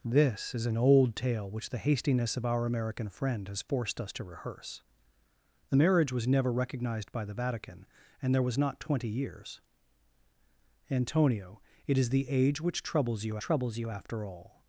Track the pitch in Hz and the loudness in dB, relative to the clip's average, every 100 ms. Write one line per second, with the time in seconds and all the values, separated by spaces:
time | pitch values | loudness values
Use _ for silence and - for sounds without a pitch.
0 | 117 127 147 104 - 120 117 113 131 139 | 2 4 4 0 -8 -4 -2 2 6 8
1 | 127 - 127 113 98 107 - 117 143 139 | 6 2 -2 -2 -4 -8 -6 -4 0 0
2 | - 127 117 - 120 120 120 120 113 - | 2 2 0 -2 -2 0 0 -2 -2 -4
3 | 107 - 135 113 98 101 - 131 117 - | -8 -4 -2 -2 -6 -8 -4 -2 -2 -6
4 | 101 - 92 85 123 - - - _ _ | -8 -8 -10 -8 -10 -10 -14 -16 _ _
5 | _ _ _ _ _ _ _ 135 170 185 | _ _ _ _ _ _ _ 4 6 4
6 | 143 123 117 135 127 120 127 127 120 110 | 2 0 2 2 2 0 -2 -4 -4 -4
7 | - 117 104 104 123 117 - 90 - _ | -6 -6 -6 -4 -4 -4 -8 -16 -20 _
8 | - _ 131 131 123 117 143 - - 135 | -20 _ 0 2 2 2 0 -2 -2 -2
9 | 117 113 120 80 - - _ _ _ _ | 0 -4 -4 -8 -14 -16 _ _ _ _
10 | _ _ _ _ _ _ _ _ _ 135 | _ _ _ _ _ _ _ _ _ -2
11 | 123 160 147 110 92 107 _ _ - 131 | 2 4 4 2 -6 -18 _ _ 0 2
12 | 120 135 131 135 135 147 170 - - 160 | 4 0 2 4 4 2 -2 -4 -2 0
13 | 120 110 110 107 - 151 127 110 113 101 | 0 -2 -4 -6 -2 0 0 -4 -6 -6
14 | - 113 101 87 95 _ | -6 -6 -6 -10 -16 _